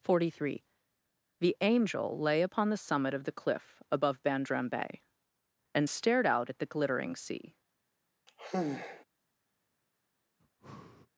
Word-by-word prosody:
Forty 170 -2 +4
three. 145 -3 -5 0.8
The 175 +1 +4
Angel 215 -1 +3
lay 150 +1 +3
upon 210 +4 +2
the 215 - +1
summit 140 -7 0
of 140 0 -3
the - - -4
cliff - - -4
above 140 -3 +2
Bandram 135 -3 0
Bay, - - -5 0.7
and 145 0 +3
stared 240 - +3
out 120 +1 +3
at 130 - -9
the 150 - -2
glittering 140 - -1
sea. - - -9
150 Hz, 115 wpm, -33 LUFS, 135-185 Hz, 0.8 s, Forty